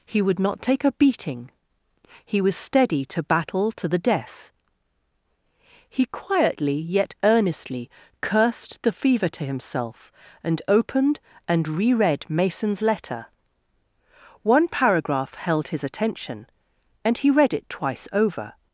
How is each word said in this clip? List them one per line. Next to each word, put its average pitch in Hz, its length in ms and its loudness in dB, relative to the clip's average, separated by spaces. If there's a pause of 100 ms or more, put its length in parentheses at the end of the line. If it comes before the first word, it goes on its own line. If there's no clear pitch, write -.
He 214 160 0
would 190 180 0
not 196 220 -2
take 262 220 0
a 285 80 4
beating. 127 600 0 (720)
He 202 160 0
was 190 140 2
steady 165 500 0
to - 180 -6
battle 185 500 0
to - 140 -6
the 175 120 0
death. - 520 -2 (1400)
He - 160 0
quietly, 170 720 0
yet 170 480 -2
earnestly, 180 640 0 (320)
cursed - 600 0
the 214 100 2
fever 254 360 2
to - 160 -6
himself, 127 680 -8 (320)
and 165 240 0
opened 269 520 2 (280)
and 165 200 0
reread 190 600 0
Mason's 190 520 -2
letter. 202 440 -4 (1160)
One 285 240 4
paragraph 156 680 0
held 156 360 -2
his 151 140 -6
attention, 135 600 -6 (580)
and 233 140 0
he 277 120 2
read 277 240 4
it - 140 -6
twice - 440 -6
over. 185 420 -2 (200)